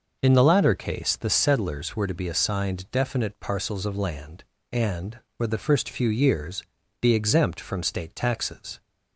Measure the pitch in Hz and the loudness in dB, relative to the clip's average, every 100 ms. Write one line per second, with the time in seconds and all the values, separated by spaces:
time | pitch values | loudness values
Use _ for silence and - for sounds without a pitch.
0 | _ _ 131 131 139 190 151 95 - 85 | _ _ 4 6 6 6 4 2 -2 -4
1 | - - 110 - - 135 92 73 78 - | -4 -4 -2 0 2 2 0 -4 -6 -4
2 | 98 90 90 - - 101 98 92 92 127 | -4 -2 -4 -2 -2 0 -2 -4 -4 -2
3 | 135 127 107 _ - 101 - 101 101 101 | -2 -2 -2 _ -4 -4 -4 -4 -4 -2
4 | 95 76 73 85 _ _ _ 120 110 87 | -2 -4 -10 -16 _ _ _ -2 -2 -2
5 | 92 117 _ _ 117 110 - 147 - - | -6 -10 _ _ -2 -2 2 0 0 -2
6 | 120 110 139 80 76 - _ _ _ _ | 0 4 2 2 -4 -10 _ _ _ _
7 | 120 113 107 147 117 - - 92 - - | 2 4 4 2 2 -2 -6 -4 -4 -6
8 | 82 - 123 117 - - - - _ _ | -8 -4 -2 -2 -6 -8 -16 -18 _ _
9 | _ | _